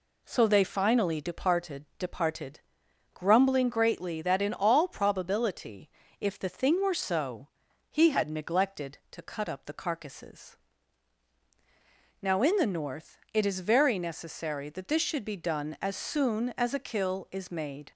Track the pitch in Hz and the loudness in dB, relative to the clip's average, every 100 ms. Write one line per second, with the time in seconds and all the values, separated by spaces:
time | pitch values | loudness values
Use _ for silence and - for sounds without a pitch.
0 | _ _ - - 220 202 190 - 202 247 | _ _ -4 2 4 4 4 2 2 4
1 | 180 160 151 - 185 175 170 143 151 _ | 2 0 -4 -2 2 2 0 -12 -12 _
2 | 180 - 165 160 135 147 _ _ _ _ | -8 0 -2 -2 -10 -12 _ _ _ _
3 | _ - 185 226 262 262 247 233 226 - | _ -4 6 6 6 4 0 2 0 0
4 | 180 160 170 190 202 214 208 269 359 - | -4 -4 0 0 0 2 4 4 2 0
5 | 202 190 180 208 233 - 127 101 - _ | 0 0 -2 0 0 -4 -12 -14 -16 _
6 | _ _ 202 - 185 - 269 359 392 359 | _ _ -6 -4 -8 -2 2 2 0 -2
7 | - 170 135 110 139 _ _ _ _ - | -2 -2 -2 -8 -14 _ _ _ _ 2
8 | 320 240 147 156 151 175 196 - 139 - | 4 4 -2 -4 0 0 0 -4 -10 -10
9 | _ - - - 208 147 - - 180 165 | _ -18 -12 -8 -6 -8 -10 -6 -6 -6
10 | - - - - - - _ _ _ _ | -10 -16 -18 -18 -20 -20 _ _ _ _
11 | _ _ _ _ _ _ _ _ _ _ | _ _ _ _ _ _ _ _ _ _
12 | _ _ 190 190 269 403 233 170 147 143 | _ _ 0 4 4 4 2 0 -4 -6
13 | - _ _ 220 202 185 180 240 294 196 | -12 _ _ 0 0 -2 2 4 4 2
14 | 170 156 160 - 160 147 147 185 185 320 | -4 -6 -12 -6 -4 -4 -6 -10 -2 -2
15 | - 285 208 196 170 156 147 - 196 196 | 0 -4 -6 -4 -2 -2 -2 -4 -6 -6
16 | - 302 262 214 247 - 240 269 - 214 | -6 0 0 0 -4 -2 -2 -2 -4 -2
17 | 190 190 - 190 180 170 147 139 147 | -2 -4 -6 -10 -6 -6 -6 -8 -14